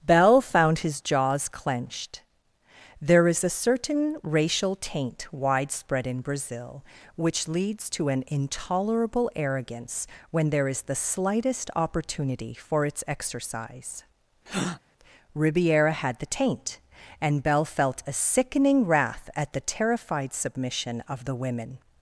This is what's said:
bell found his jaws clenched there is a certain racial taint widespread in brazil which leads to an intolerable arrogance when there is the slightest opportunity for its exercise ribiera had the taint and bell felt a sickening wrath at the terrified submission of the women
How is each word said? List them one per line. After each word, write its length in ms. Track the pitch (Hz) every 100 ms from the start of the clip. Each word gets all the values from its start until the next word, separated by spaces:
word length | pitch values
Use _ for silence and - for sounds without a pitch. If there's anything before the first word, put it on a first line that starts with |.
bell 380 | - 165 190 262
found 380 | - 175 160 160
his 200 | 165 143
jaws 480 | - 143 131 139 -
clenched 720 | - 147 123 123 - - - _ _ _ _ _ - - -
there 280 | 147 175 170
is 160 | 165
a 80 | 175
certain 680 | - 233 262 - 294 302 311
racial 520 | 160 156 156 - 196
taint 520 | 190 - 156 127 - -
widespread 760 | 143 135 131 139 - - 135 123
in 140 | 127
brazil 640 | 123 143 - 120 123 135 - - -
which 320 | - 165 - -
leads 420 | 165 196 214 -
to 180 | - 147
an 140 | 131 -
intolerable 1000 | 147 139 - - 185 208 226 226 240 240
arrogance 720 | - 143 135 120 120 120 - - - -
when 180 | 160 156
there 180 | 147 135
is 160 | 131
the 120 | -
slightest 760 | 135 - - 185 214 254 247 -
opportunity 800 | - 165 170 - - 139 127 113
for 280 | 117 - 156
its 200 | 147 - -
exercise 960 | 143 - 120 - 117 113 123 - - _ _ _ _ - 190 180 175 _ _ - - _
ribiera 580 | 147 156 160 170 156 151
had 260 | 156 139 123
the 80 | 147
taint 520 | - 269 143 - - _ - - -
and 240 | 156 147
bell 220 | 151 147
felt 380 | 156 - 139 - -
a 60 |
sickening 720 | - - - 254 285 277 277
wrath 460 | 190 151 120 - -
at 200 | - 147
the 60 | -
terrified 760 | - - 220 233 - 151 135
submission 680 | - 127 - 127 - 123 117 -
of 160 | 127
the 100 | 123
women 440 | 127 127 120 117 131 _ _